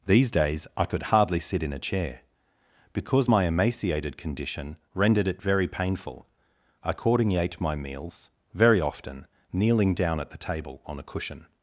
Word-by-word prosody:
These 115 +5 +5
days 75 -1 +1
I - - +1
could - - -4
hardly 105 -6 +4
sit 90 +1 -4
in 80 -2 -3
a 70 - -7
chair, 70 -5 -3 0.7
because 130 -2 +1
my 110 -6 +5
emaciated 85 - 0
condition 75 0 -7 0.2
rendered 105 +1 +4
it 95 0 -3
very 95 -2 +2
painful; 90 -10 -5 0.6
I - - -2
accordingly 115 -5 +2
ate 85 0 -2
my 80 -3 -1
meals, 70 +4 -10 0.2
very 115 -3 +6
often, 70 -2 -6 0.2
kneeling 100 -1 +3
down 80 -4 0
at - - -9
the - - -14
table 70 -4 -7
on 75 -1 -9
a - - -10
cushion. - - -8
90 Hz, 165 wpm, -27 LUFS, 75-100 Hz, 0.7 s, very